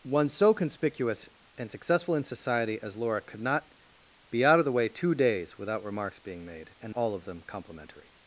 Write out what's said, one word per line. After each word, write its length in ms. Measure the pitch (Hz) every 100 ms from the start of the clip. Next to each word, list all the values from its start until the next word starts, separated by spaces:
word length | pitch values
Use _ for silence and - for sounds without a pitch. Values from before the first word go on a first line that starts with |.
One 260 | 131 147 147
so 240 | - 208
conspicuous 760 | 214 165 - 151 - 120 104 - - - -
and 100 | 113
successful 460 | - - 175 175
in 80 | 156
society 560 | 135 120 - 120 113 110
as 160 | 107 101
Laura 240 | 117 107
could 180 | - 107
not 340 | 120 147 - - - - - - -
be 120 | 117
out 140 | 135 165
of 80 |
the 60 | 143
way 180 | 123 113
two 240 | - 175
days, 460 | 165 127 101 82 -
without 240 | 101 110
remarks 340 | 104 101 101 -
being 260 | 101 87
made, 280 | 85 82 80 -
and 140 | 113 113
all 180 | 117
of 120 | 98 87
them 180 | 85 -
complimentary. 680 | 101 87 80 76 - - -